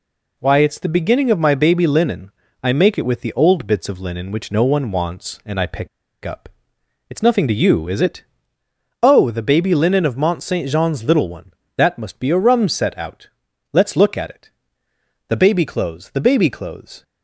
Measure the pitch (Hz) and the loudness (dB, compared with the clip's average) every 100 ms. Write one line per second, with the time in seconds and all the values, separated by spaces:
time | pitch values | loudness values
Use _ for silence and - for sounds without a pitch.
0 | _ _ _ _ 135 139 151 - 165 165 | _ _ _ _ 2 4 2 0 -2 -2
1 | 160 254 262 190 156 139 156 175 165 143 | 0 0 2 2 2 2 2 2 2 2
2 | 165 90 95 _ _ _ 127 135 196 208 | 0 -4 -12 _ _ _ -2 2 2 2
3 | 127 120 117 - 160 180 107 104 - 95 | -4 -4 -4 2 2 2 0 -2 -2 -8
4 | 92 87 92 107 - 104 127 147 127 92 | -6 -6 -6 -8 -4 0 0 0 -2 -4
5 | 87 90 - - 107 95 90 - - _ | -4 -8 -14 -16 -8 -4 -4 -6 -12 _
6 | _ _ 92 - - _ _ _ _ _ | _ _ -12 -12 -16 _ _ _ _ _
7 | _ - 226 226 139 104 185 101 82 101 | _ 0 0 2 0 2 2 2 0 -2
8 | 165 - _ _ _ _ _ _ _ _ | -2 -4 _ _ _ _ _ _ _ _
9 | 254 285 131 110 110 151 185 160 165 190 | 4 6 4 -2 0 2 2 2 2 2
10 | 156 123 156 175 - 180 135 151 165 139 | 0 -2 -2 -2 -4 -4 -2 0 0 -2
11 | 113 165 90 87 - _ _ - 127 - | 0 0 0 -8 -18 _ _ 0 0 0
12 | 107 - 127 180 214 247 202 - 104 90 | -12 -6 -2 2 2 2 0 -2 -4 -4
13 | 82 _ - _ _ _ _ 156 202 - | -12 _ -20 _ _ _ _ 0 0 2
14 | 208 - 82 - _ _ _ _ _ _ | 0 0 -10 -14 _ _ _ _ _ _
15 | _ _ _ 110 190 185 151 120 90 82 | _ _ _ 2 2 2 -2 -2 -4 -6
16 | - 135 185 269 156 - 90 90 - - | -8 -2 0 2 0 -2 -12 -12 -18 -20
17 | _ _ | _ _